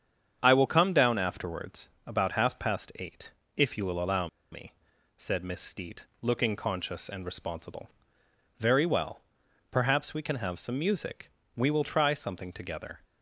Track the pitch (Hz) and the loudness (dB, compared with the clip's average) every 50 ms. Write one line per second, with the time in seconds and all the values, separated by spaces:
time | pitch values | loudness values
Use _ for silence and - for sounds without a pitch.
0 | _ _ _ _ _ _ _ _ - 127 135 135 135 - - 160 180 196 175 156 | _ _ _ _ _ _ _ _ 6 6 8 8 6 6 6 4 4 6 6 6
1 | 127 123 117 107 92 92 - - - 87 82 - - 95 - - - _ _ _ | 6 6 4 2 0 0 -2 -4 -6 -6 -6 -6 -8 -10 -12 -14 -16 _ _ _
2 | _ - - 104 95 95 - 113 113 127 - _ - 117 101 - - - - - | _ -2 0 0 0 2 2 2 2 2 0 _ -2 -2 -2 -2 -6 -12 -10 -10
3 | 92 - _ _ - - _ _ _ _ _ - 147 - - 107 101 92 87 87 | -10 -10 _ _ -18 -18 _ _ _ _ _ 0 0 0 0 -4 -2 -2 0 0
4 | 87 90 98 95 87 80 _ _ _ _ - 71 - - _ _ _ _ _ _ | 0 0 0 0 -2 -4 _ _ _ _ -16 -16 -16 -16 _ _ _ _ _ _
5 | _ _ _ _ - - 101 87 90 90 90 - - - - - 90 85 - - | _ _ _ _ -4 -2 -2 -2 -2 -4 -6 -4 -6 -6 -6 -8 -8 -10 -10 -14
6 | - _ _ _ - 117 123 - 127 110 104 - - 110 95 90 - - 90 82 | -16 _ _ _ 0 0 2 2 2 0 0 -2 -2 -2 -2 -2 -4 -6 -8 -8
7 | - - 101 95 90 90 - - - 90 85 80 - - - - - - _ _ | -8 -10 -8 -8 -6 -8 -8 -6 -6 -6 -6 -6 -10 -12 -12 -12 -14 -14 _ _
8 | _ _ _ _ _ _ _ _ _ _ _ _ 110 117 127 139 160 175 143 90 | _ _ _ _ _ _ _ _ _ _ _ _ 2 4 4 4 4 2 2 0
9 | 76 76 - - _ _ _ _ _ _ _ _ _ _ - 127 120 131 135 147 | 0 -2 -8 -14 _ _ _ _ _ _ _ _ _ _ 0 0 2 4 2 2
10 | - - - 156 147 - 147 120 110 92 90 - - - 120 139 160 196 214 160 | 0 -2 -8 -6 -4 -4 -4 -2 -2 -4 -4 -4 -4 -4 -2 0 0 0 0 0
11 | - - - _ - _ _ _ _ _ _ 117 123 143 151 151 143 - - 160 | -2 -8 -10 _ -18 _ _ _ _ _ _ 2 2 2 4 2 0 2 2 2
12 | 147 143 147 - - - 92 - 95 90 - - - 85 80 78 - - 87 - | 4 4 2 0 -2 -6 -6 -6 -10 -10 -10 -10 -8 -6 -6 -6 -6 -10 -12 -14
13 | - _ _ _ | -18 _ _ _